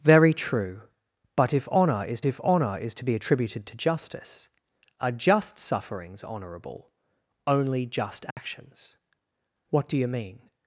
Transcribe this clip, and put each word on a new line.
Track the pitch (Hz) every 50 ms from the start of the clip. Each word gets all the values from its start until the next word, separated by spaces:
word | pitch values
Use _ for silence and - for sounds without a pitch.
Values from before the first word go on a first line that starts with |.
| 147
'Very | 147 156 160 160 160 156
true.' | - - - - 113 98 92 92 104 - _ _ _ _ _ _ _ _ _ _
But | - 131 123 147
if | 139 - -
honour | - 185 185 170 120 101 101
is | - 120 120 -
if | 139 123 -
honour | - 175 180 175 139 104 98 92
is | 107 117 -
to | - 131
be | 127 117
attributed | 107 - - 139 127 120 104 - 113 104
to | - -
justice, | 113 - 160 165 156 - - - - - - - - - _ _ _ _ _ _ _ _ _ _ _
are | - 127
just | 120 117 - 175 202 214 202 - - -
sufferings | - - 131 101 - - 110 92 87 87 92 101
honourable, | - - 113 104 95 90 85 85 - - - - _ _ _ _ _ _ _ _ _ _ _ _ _
only | 147 143 139 139 135 131 127 127
just | 117 - - 110 101 - - -
actions? | - - - - - - - - - _ - - - - _ _ _ _ _ _ _ _ _ _ _ _ _ _ _
'What | - 147 139 -
do | 156
you | 139 123
mean?' | 123 127 123 107 92 - - _ _ _ _ _